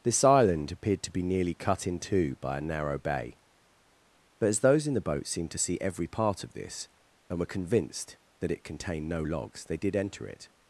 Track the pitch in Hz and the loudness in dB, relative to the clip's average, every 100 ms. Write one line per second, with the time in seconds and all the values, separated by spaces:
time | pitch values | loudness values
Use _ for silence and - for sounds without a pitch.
0 | 120 110 135 135 110 82 73 90 110 95 | 2 6 8 8 6 4 -2 -2 0 0
1 | - 92 90 92 87 82 - 95 95 87 | 0 -2 0 2 0 0 0 0 0 -4
2 | - 98 76 65 65 69 78 78 76 69 | 0 2 2 -2 -4 -4 -4 -2 -2 -2
3 | 78 69 60 - _ _ _ _ _ _ | -2 -4 -6 -14 _ _ _ _ _ _
4 | _ _ _ _ 107 113 131 151 151 120 | _ _ _ _ 2 6 6 6 2 -2
5 | 82 73 - - 82 82 - 87 95 90 | 0 -4 -4 -6 -4 -4 -2 -2 -2 -4
6 | 85 - 110 92 120 - 90 - - _ | -6 0 -2 -2 -10 -12 -12 -12 -14 _
7 | _ _ _ 87 87 98 87 110 67 - | _ _ _ -4 -4 -4 2 0 0 -10
8 | - - _ _ 87 - - 78 - 80 | -14 -18 _ _ -6 -4 -8 -8 -6 -4
9 | 78 85 76 78 55 - - 82 101 98 | -4 -4 -2 -4 -8 -14 -8 -4 0 0
10 | 98 - 50 50 - _ | -2 -6 -14 -14 -20 _